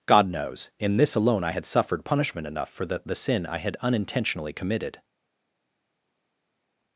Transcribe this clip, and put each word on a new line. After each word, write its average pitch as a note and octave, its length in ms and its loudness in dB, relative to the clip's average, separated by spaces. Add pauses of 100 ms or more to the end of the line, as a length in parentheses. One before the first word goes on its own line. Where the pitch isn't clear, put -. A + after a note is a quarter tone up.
God G#2 200 8
knows, D2 520 -6
in G2+ 180 2
this C#3 160 4
alone G#2+ 300 2
I E2+ 80 0
had G2 160 -4
suffered - 400 0
punishment C#3+ 420 -2
enough D2 220 -6
for - 180 -8
the F2 180 -6
the F#2 120 -4
sin G#2+ 280 0
I E2 140 -6
had G2 220 -4
unintentionally G#2+ 720 -2
committed. F2+ 480 -4 (1900)